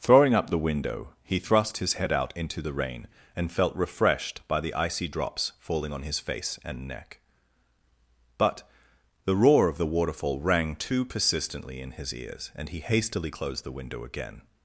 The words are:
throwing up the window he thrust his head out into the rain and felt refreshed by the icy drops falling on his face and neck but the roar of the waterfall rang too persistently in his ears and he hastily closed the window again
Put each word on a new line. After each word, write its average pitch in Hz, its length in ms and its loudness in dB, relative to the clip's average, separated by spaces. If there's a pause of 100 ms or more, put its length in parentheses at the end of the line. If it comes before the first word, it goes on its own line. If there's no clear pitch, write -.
throwing 131 320 8
up 95 160 2
the 80 180 0
window 64 460 -2 (100)
he 95 140 -2
thrust 107 400 2
his 92 160 -2
head 78 180 -2
out 67 240 0
into 80 280 -6
the 76 100 -4
rain 65 340 -4 (300)
and 87 160 -2
felt 92 240 2
refreshed 87 720 0
by 78 140 2
the 78 120 -4
icy 82 360 -2
drops - 500 -4
falling 76 320 -2
on 69 120 -6
his 76 160 -4
face - 440 -6
and 67 220 -8
neck - 320 -12 (1200)
but - 240 2 (640)
the 95 100 2
roar 113 340 8
of 78 80 -2
the 80 120 0
waterfall 78 500 0
rang 80 380 2
too 127 280 -2
persistently 76 760 -4
in 65 120 -10
his 67 220 -8
ears - 400 -10
and - 140 -8
he 82 100 -8
hastily 90 540 0
closed 69 340 -6
the 65 140 -8
window 64 260 -8
again 55 380 -10 (220)